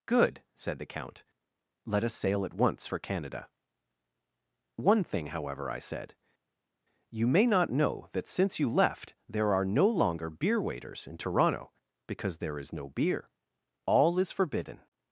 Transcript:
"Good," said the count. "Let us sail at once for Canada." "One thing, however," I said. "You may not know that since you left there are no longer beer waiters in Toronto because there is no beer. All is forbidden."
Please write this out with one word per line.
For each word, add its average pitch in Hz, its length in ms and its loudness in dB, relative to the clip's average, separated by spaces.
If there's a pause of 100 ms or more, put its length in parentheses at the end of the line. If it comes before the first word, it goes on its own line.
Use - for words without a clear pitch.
"Good," 202 340 2 (140)
said 73 240 -6
the 76 80 -8
count. - 360 -10 (640)
"Let 104 180 2
us 117 120 -2
sail 98 280 2
at - 120 -6
once 98 320 0
for - 160 -4
Canada." 78 480 -6 (1300)
"One 185 280 4
thing, 78 240 -2
however," 69 440 -6
I 60 80 -6
said. - 340 -8 (960)
"You 113 180 0
may 175 180 4
not 196 240 2
know 113 440 0
that 92 140 -2
since 190 300 0
you 135 120 2
left 143 440 0 (140)
there 107 240 2
are 98 140 2
no 131 240 4
longer 85 400 0
beer 190 320 0
waiters 62 440 -8
in 80 120 -12
Toronto 98 560 0 (320)
because 95 320 -4
there 76 200 -4
is 71 140 -8
no 71 160 -6
beer. 147 420 -2 (560)
All 147 320 4
is 185 140 0
forbidden." 92 520 -2 (280)